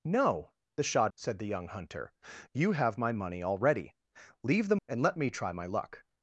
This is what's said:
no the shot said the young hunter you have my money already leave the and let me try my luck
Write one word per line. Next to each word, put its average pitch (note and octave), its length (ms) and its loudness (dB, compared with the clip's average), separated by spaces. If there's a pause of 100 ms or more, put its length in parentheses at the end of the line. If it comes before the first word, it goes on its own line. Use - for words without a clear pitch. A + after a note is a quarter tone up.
no E3 480 2 (260)
the D3 60 0
shot A2+ 320 2
said G#2+ 220 -4
the G#2+ 80 -6
young F#2 220 -4
hunter F2+ 440 -10 (420)
you F#3 200 2
have A#2 240 0
my A#2 160 0
money F2+ 280 -4
already G2+ 520 0 (500)
leave G3 240 2
the G#3 80 4 (120)
and B2 160 -2
let F3 120 2
me C#3+ 140 0
try F#2+ 240 -4
my F2 140 -8
luck - 360 -6 (200)